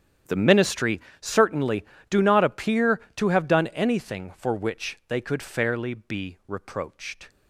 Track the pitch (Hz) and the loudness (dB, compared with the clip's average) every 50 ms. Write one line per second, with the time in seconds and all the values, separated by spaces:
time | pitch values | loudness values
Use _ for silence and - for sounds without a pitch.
0 | _ _ _ _ _ - 92 95 104 151 196 202 185 - - - 127 117 110 92 | _ _ _ _ _ -6 -2 2 4 6 6 6 4 2 0 -2 -2 -2 -2 -4
1 | - - - _ - - - 220 220 180 - 147 139 123 110 101 - - - - | -8 -20 -20 _ -12 -2 2 4 4 4 2 -2 -2 0 -2 -2 -4 -10 -20 -20
2 | _ _ 190 202 196 202 208 208 190 139 - - - 214 220 226 233 233 220 220 | _ _ 2 2 4 6 4 4 4 2 -2 -4 -4 -2 0 0 2 0 0 -2
3 | - _ _ - 214 190 180 185 160 139 165 160 160 - - - 196 240 240 190 | -6 _ _ -2 -2 2 2 0 2 2 2 2 2 -2 -4 -2 -2 0 -2 -2
4 | - - 107 95 92 90 - _ - 127 117 104 95 113 98 - - - - _ | -4 -6 -10 -10 -10 -12 -14 _ -4 -4 -4 -2 -2 -4 -4 -4 -10 -12 -12 _
5 | _ _ 120 127 123 - 143 139 - - - 127 117 117 120 120 117 123 120 110 | _ _ -6 -6 -4 -4 -6 -6 -6 -8 -4 -2 0 0 -2 -4 -6 -8 -8 -10
6 | _ _ 110 101 95 92 87 _ _ - 101 92 _ - - 104 85 76 _ _ | _ _ -6 -6 -6 -8 -10 _ _ -10 -10 -10 _ -10 -8 -8 -8 -8 _ _
7 | - - - _ - - _ _ _ | -14 -14 -14 _ -20 -20 _ _ _